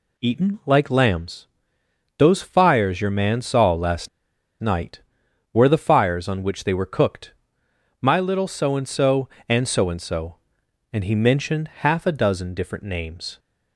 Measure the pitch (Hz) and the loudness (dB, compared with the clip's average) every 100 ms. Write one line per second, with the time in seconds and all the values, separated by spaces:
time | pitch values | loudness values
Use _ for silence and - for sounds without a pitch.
0 | _ _ 120 120 98 101 - 139 143 127 | _ _ -4 -2 -4 -4 2 2 2 2
1 | 123 87 85 - _ _ _ _ _ _ | 2 0 -6 -16 _ _ _ _ _ _
2 | _ - 156 196 - 180 185 131 98 90 | _ 2 4 4 0 2 4 4 2 0
3 | 101 101 101 117 - 123 101 85 87 85 | -2 0 0 0 0 2 4 2 -2 -4
4 | - _ _ _ _ _ 113 87 - - | -8 _ _ _ _ _ -2 -2 -4 -14
5 | _ _ _ _ _ 113 131 151 - 147 | _ _ _ _ _ 2 4 4 4 2
6 | 98 87 90 95 98 - - 92 95 - | 2 -2 -4 -4 -4 -4 -4 -4 -4 -2
7 | 127 - - _ _ _ _ _ _ _ | -2 -2 -20 _ _ _ _ _ _ _
8 | 127 170 185 190 190 - 143 139 131 - | 0 0 0 -4 -6 -4 -2 -2 -6 0
9 | 135 135 131 - - 117 131 - 92 85 | 0 0 -4 -16 -2 -2 0 0 0 -2
10 | - 85 85 - _ _ _ _ _ 110 | -6 -6 -8 -14 _ _ _ _ _ -6
11 | 95 107 113 139 - 156 156 - 143 165 | -2 2 2 2 -2 -6 -6 -2 -2 0
12 | 185 143 104 92 90 90 92 - 101 90 | -2 0 0 0 -6 -6 -8 -8 -8 -8
13 | 80 87 - - _ _ _ | -8 -12 -16 -16 _ _ _